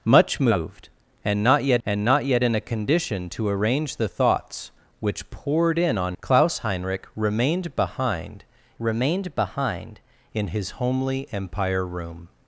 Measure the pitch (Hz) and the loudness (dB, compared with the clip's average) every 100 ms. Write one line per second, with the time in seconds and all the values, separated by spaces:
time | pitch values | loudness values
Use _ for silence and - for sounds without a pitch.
0 | 113 139 - - 127 98 85 - - _ | 8 6 6 2 2 2 -2 -12 -20 _
1 | _ _ 104 104 107 139 135 123 117 104 | _ _ -2 2 4 4 4 0 0 0
2 | 107 139 131 123 120 110 - 113 104 170 | 2 2 2 2 2 0 -2 -4 0 0
3 | - 95 90 - 107 98 107 135 151 - | 0 -4 -4 -4 -2 0 0 0 -4 -4
4 | 107 - 127 95 - - - _ _ _ | -4 2 2 2 -2 -14 -14 _ _ _
5 | 107 - - - 143 156 170 160 175 104 | -4 -4 -10 -8 -2 2 2 2 0 0
6 | 90 90 - 131 165 - 117 92 92 95 | -2 -4 2 4 4 0 -4 -2 -2 -4
7 | - - 107 107 131 180 170 - 92 - | -6 -2 0 2 0 0 -4 -2 -2 0
8 | 127 85 87 90 - _ _ _ 113 110 | -2 -2 -6 -14 -20 _ _ _ -2 0
9 | 131 180 180 - 98 - 127 87 92 98 | 0 0 -4 -4 -2 -2 -2 -4 -10 -16
10 | _ _ _ 113 98 87 95 - 123 131 | _ _ _ -4 -2 -2 -4 -4 -2 0
11 | 131 135 135 101 95 - 95 95 92 87 | -2 -4 -4 -6 -6 -2 0 0 -2 -6
12 | 85 82 85 _ | -8 -10 -16 _